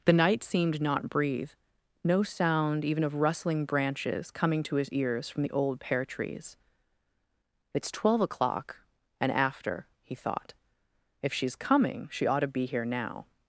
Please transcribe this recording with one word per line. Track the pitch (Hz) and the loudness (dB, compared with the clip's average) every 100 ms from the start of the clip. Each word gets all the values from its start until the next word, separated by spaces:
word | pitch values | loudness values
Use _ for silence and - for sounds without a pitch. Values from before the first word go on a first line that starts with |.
The | - | 6
night | 170 165 226 | 6 6 2
seemed | - 180 170 151 | 0 0 2 2
not | 151 143 - | 0 0 0
breathe, | 151 147 127 139 _ _ _ _ _ | -2 0 -2 -6 _ _ _ _ _
no | 170 185 | 0 2
sound | 208 - 170 160 151 151 | 0 0 2 4 2 0
even | 151 156 | 0 0
of | 151 | 0
rustling | 147 151 170 175 156 | 2 0 2 -2 -2
branches | 147 143 135 139 - - - | 0 0 0 -2 -4 -4 -6
coming | - 165 156 | 0 2 2
to | 151 | 0
his | 143 139 | -2 0
ears | 139 131 117 - | -2 0 -2 -4
from | - | -4
the | 143 | -2
old | 139 139 131 | 0 0 -4
pear | - 127 131 | -2 -2 -2
trees. | - - - - - _ _ _ _ _ _ _ _ _ _ _ | -6 -6 -8 -14 -20 _ _ _ _ _ _ _ _ _ _ _
"It's | 147 - | -6 -6
twelve | - 214 233 | 0 2 2
o'clock, | 190 - 127 - - - _ _ _ _ | 0 0 -2 -2 -8 -20 _ _ _ _
and | 131 | 0
after," | 131 135 - 107 85 - _ | 2 0 0 -6 -6 -10 _
he | _ 127 | _ -8
thought. | - - - - _ _ _ _ _ _ | -4 -6 -8 -20 _ _ _ _ _ _
"If | 139 | -6
she's | - 127 - | -2 -4 -4
coming | - 285 170 - - | 2 4 4 0 -10
she | - 113 | -2 0
ought | 139 | 2
to | 143 | 0
be | 131 127 | -2 -2
here | 123 117 | -2 -2
now." | 123 113 - - _ | -4 -4 -8 -16 _